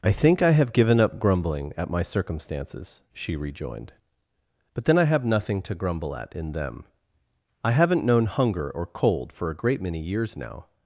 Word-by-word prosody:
"I 110 - +4
think 160 - +4
I 170 -1 +6
have 150 -7 +4
given 115 -1 +5
up 110 0 +3
grumbling 85 -8 0
at - - -4
my - - -1
circumstances," 75 -3 -6
she 85 - -6
rejoined; 75 -1 -9 0.8
"but 120 - -7
then 160 - +6
I 175 - +6
have 155 -3 +2
nothing 105 -3 0
to 105 - -6
grumble 85 -3 -4
at - - -12
in 80 -2 -7
them. - - -7 0.8
I 115 - +2
haven't 170 +6 +4
known 120 -1 +4
hunger 100 - -1
or 85 +1 -6
cold 60 - -1
for 90 - -5
a - - -9
great 120 - 0
many 85 -3 -5
years 105 +7 -4
now. - - -12
105 Hz, 190 wpm, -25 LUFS, 85-120 Hz, 0.8 s, I